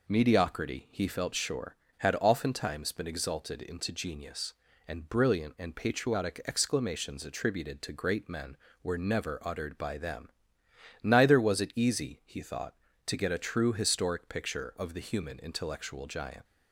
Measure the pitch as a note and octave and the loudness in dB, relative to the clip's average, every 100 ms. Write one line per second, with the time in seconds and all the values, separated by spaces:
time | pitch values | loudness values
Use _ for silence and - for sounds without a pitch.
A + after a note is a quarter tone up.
0 | - G#2+ A#2+ G#2+ F2 - D2+ C2+ - - | 2 4 6 6 6 0 -6 -6 -10 -2
1 | F#2+ - F2+ - - C2 - _ _ _ | -2 0 -2 -2 -4 -4 -8 _ _ _
2 | F#2+ F#2 G#2 A#2+ - - F#2+ D2+ D2 - | 2 6 6 6 2 -2 -4 -4 -6 -6
3 | E2+ D#2+ - D#2 - D#2 - - - E2+ | -6 -4 -2 -4 -6 -10 -8 -8 -8 -6
4 | F#2 D2 C2+ - - - _ _ - E2 | -6 -6 -10 -8 -8 -10 _ _ -10 -8
5 | D#2+ A2+ C3 F#2 D2+ - E2+ - A2+ - | -2 2 4 4 -2 -10 -10 -4 -4 -2
6 | - G#2+ F2+ - - - - C#3+ A2+ D#2+ | -2 0 -2 -6 -4 0 2 2 0 -2
7 | - C#2+ D2 - A#2 G2 D2 C#2 - D2 | -6 -8 -10 -2 0 0 -6 -8 -10 -4
8 | E2+ G#2 - E2 C2+ C#2 - _ F#2 F2 | 0 0 -2 -10 -10 -14 -20 _ -4 -2
9 | F#2+ A2 F2+ D2 E2+ D#2+ D2+ D2 D2 D2 | 2 0 0 -6 -4 -4 -6 -6 -6 -4
10 | E2 C2 - _ _ _ _ _ - - | -6 -6 -12 _ _ _ _ _ -20 -4
11 | G2+ A#2+ C3+ C#3 A2 G2 G2 - A#2+ A2 | 6 8 10 8 6 2 0 2 2 2
12 | C2 C2+ _ F#2+ - - - _ _ _ | -6 -12 _ -12 -6 -6 -8 _ _ _
13 | - F2 F#2 F2 - A#2 A#2 G#2+ G#2+ - | -6 -2 0 0 0 2 2 2 0 2
14 | F2+ E2+ _ - - C#2+ B1+ - F#2 E2+ | 0 -2 _ -8 -6 -6 -8 -6 -6 -6
15 | - G#2+ D2+ C2+ D#2+ - D#2+ D2 - C2+ | -2 -2 -2 -10 -10 -6 -6 -6 -8 -10
16 | C#2 E2 C2+ C2 - _ _ | -8 -6 -8 -10 -20 _ _